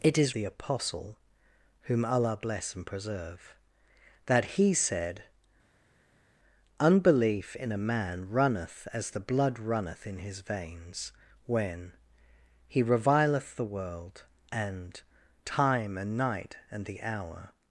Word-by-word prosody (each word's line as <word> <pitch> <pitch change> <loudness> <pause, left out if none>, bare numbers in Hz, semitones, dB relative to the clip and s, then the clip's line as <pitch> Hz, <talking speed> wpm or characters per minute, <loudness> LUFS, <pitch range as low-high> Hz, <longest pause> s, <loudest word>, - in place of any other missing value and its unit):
"It 155 0 +5
is 140 -4 +4
the 110 -3 -3
Apostle 95 - -4 0.7
(whom 120 -1 +1
Allah 115 -2 +2
bless 105 -2 -4
and 90 -1 -10
preserve!) 95 -4 -9 0.7
that 125 +5 +3
he 200 -2 +7
said, 85 - +1 1.6
'Unbelief 150 - +6
in 125 -3 -5
a 105 - -3
man 100 -4 -2
runneth 120 -7 +1
as - - -3
the - - -6
blood 130 +5 +1
runneth 110 -6 -4
in 100 -3 -9
his 100 +1 -9
veins, 90 -3 -8 0.3
when 90 -6 -3 0.7
he 125 - +3
revileth 140 +4 +4
the 120 - -2
world 90 - -9 0.3
and 95 -5 -6 0.4
Time 125 -9 +2
and 100 +3 -4
night 125 -5 -2
and 105 -1 -8
the 100 -3 -10
Hour.' 100 -7 -7
105 Hz, 120 wpm, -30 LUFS, 95-125 Hz, 1.6 s, he